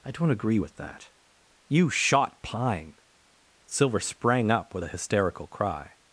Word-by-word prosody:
"I 135 - -9
don't 170 +1 +1
agree 110 -2 +1
with 100 - -3
that. - - -14 0.6
You 160 +3 +4
shot - - +3
Pine!" 105 - -4 0.7
Silver 130 -8 +2
sprang 120 -2 +1
up 115 - +1
with 90 -3 -6
a 85 - -7
hysterical 75 - -2
cry. - - -5
115 Hz, 145 wpm, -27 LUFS, 100-135 Hz, 0.7 s, You